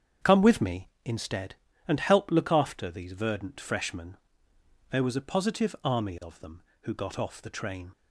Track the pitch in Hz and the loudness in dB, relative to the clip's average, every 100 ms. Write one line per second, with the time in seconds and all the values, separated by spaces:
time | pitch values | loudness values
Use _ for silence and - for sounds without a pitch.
0 | _ _ - 196 214 - 92 90 - _ | _ _ 4 8 8 6 0 -2 -10 _
1 | - 113 - 98 95 - _ _ - 151 | -6 -6 -4 -6 -6 -16 _ _ -2 -2
2 | - 196 - 165 - 160 131 - 92 85 | 6 4 6 0 4 2 2 -6 -8 -8
3 | 90 92 110 104 98 - - 104 - 92 | -12 -4 -2 -2 -6 -12 -4 -4 -4 -8
4 | 85 - _ _ _ _ _ _ _ 131 | -12 -16 _ _ _ _ _ _ _ 0
5 | 127 127 - 190 196 - 220 - 139 120 | 0 -2 -2 0 0 0 -4 0 0 0
6 | 104 85 85 85 82 82 _ _ 113 110 | -2 -8 -14 -14 -16 -18 _ _ -8 -6
7 | 98 - 101 - 107 - 107 92 90 - | -6 -4 -6 -8 -14 -8 -8 -8 -12 -18
8 | _ | _